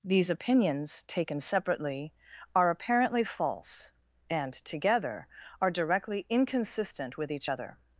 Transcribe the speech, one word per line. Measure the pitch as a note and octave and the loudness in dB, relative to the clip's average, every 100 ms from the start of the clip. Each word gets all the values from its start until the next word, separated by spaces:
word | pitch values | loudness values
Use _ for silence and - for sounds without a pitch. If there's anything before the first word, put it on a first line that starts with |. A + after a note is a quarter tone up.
These | F#3 F#3+ F3 | 4 4 4
opinions, | E3 - C4 F#3+ C#3 D3 - | 0 4 4 4 0 0 -2
taken | - - E3 D3 | -2 -4 -2 0
separately, | C3+ F3+ F3+ D3+ D3 C3+ D#3 _ - - - | 2 2 0 -2 -2 -6 -10 _ -20 -20 0
are | F#3 F3 | 4 4
apparently | E3+ - A#3+ B3 A#3+ | 2 0 2 2 0
false; | A3 - D3+ G2 - - - _ _ _ _ | -2 -2 -2 -2 -4 -4 -6 _ _ _ _
and, | E3 C3+ | -2 -2
together, | - - D#3 F#3+ A#3 C#3+ G2 - - - - | -8 -10 -2 0 0 -2 -8 -14 -20 -20 -2
are | F#3 | -2
directly | F3 D#3+ F#3+ - G#3 - | 0 0 0 0 -8 0
inconsistent | A#3+ C4 C4 G#3+ A3+ G#3 - C3 - | 0 2 0 0 -2 -2 -4 -8 -6
with | D3 | -6
each | C#3+ - | -4 -4
other. | C3 G#2+ - _ | -6 -8 -14 _